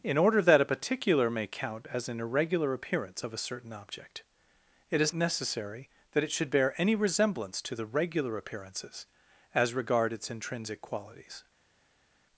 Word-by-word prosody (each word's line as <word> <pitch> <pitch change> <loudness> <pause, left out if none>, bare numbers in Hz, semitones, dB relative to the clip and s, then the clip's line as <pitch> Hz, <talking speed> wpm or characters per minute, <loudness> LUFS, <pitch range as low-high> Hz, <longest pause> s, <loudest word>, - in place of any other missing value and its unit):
In 140 - 0
order 210 +6 +6
that 165 -6 +9
a - - +4
particular 145 - +1
may 110 -2 -2
count 110 +3 -7
as 125 0 -4
an 115 -1 -6
irregular 150 +5 +1
appearance 95 -7 -4
of 120 -2 -7
a 110 - -3
certain 120 -2 -8
object, 100 -1 -12 0.7
it 155 - +2
is 155 +2 +3
necessary 135 -8 -2 0.2
that 150 - +3
it 150 - -6
should 160 -4 -1
bear 135 -2 +3
any 210 +6 +4
resemblance 205 - +1
to 125 - -6
the 115 - -5
regular 150 -1 -1
appearances 95 -3 -10 0.5
as 120 0 +3
regard 115 -3 +1
its 110 0 -7
intrinsic 110 -1 -7
qualities. - - -11
130 Hz, 160 wpm, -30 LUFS, 115-160 Hz, 0.7 s, that